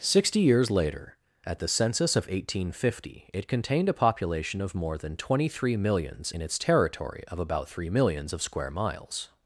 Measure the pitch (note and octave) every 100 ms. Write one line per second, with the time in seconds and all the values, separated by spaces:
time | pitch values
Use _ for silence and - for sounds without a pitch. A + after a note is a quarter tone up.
0 | - G3 G3 G#3+ E3+ A#2+ A#2 G2 D#2 C2+
1 | - _ _ _ - E2+ E2+ - A2+ F#2
2 | E3+ - - F#2+ - G2 F2+ - B2 -
3 | - - - F#2 - B2 - C#3+ G3 -
4 | A#2 - F2 D#2+ D#2 F#2+ G2 F#2 D#2+ D#2
5 | D#2 D#2+ - C3 D#3 - B2 A2+ G2+ G2
6 | C#2 - - E2+ D#2+ - - E3 E2 -
7 | D2 - - E2+ E2 D#2 C#2 - E2+ A2+
8 | B2 D2 D2 E2 - - C#2 D#2 G#2+ -
9 | - - - _